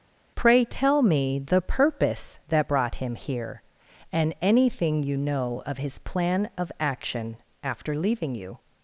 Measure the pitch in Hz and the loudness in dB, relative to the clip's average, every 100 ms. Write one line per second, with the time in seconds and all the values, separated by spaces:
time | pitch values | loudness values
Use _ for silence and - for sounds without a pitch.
0 | _ _ _ - 240 247 240 - 269 294 | _ _ _ 2 6 6 4 0 2 4
1 | 233 151 135 139 139 185 - - 302 - | 4 4 2 -2 2 0 2 2 2 2
2 | 131 110 - - - 156 147 139 120 - | -2 -2 -8 -14 -2 0 2 0 0 -2
3 | 127 117 - 127 110 107 _ _ _ - | -6 -6 -6 -6 -6 -10 _ _ _ -20
4 | - 165 160 - 185 233 262 - 165 151 | -6 -2 -2 0 2 4 2 0 0 0
5 | 139 139 143 143 123 120 - 117 139 - | 0 0 0 0 -2 -4 -6 -6 -6 -6
6 | - 185 175 185 208 - 175 - 151 - | -6 -2 0 0 -2 -4 -8 -4 -4 -4
7 | - 117 113 113 _ _ 139 120 - 147 | -6 -6 -6 -10 _ _ -8 -6 -4 -2
8 | 190 233 147 120 92 113 _ _ | 0 0 -2 -4 -8 -12 _ _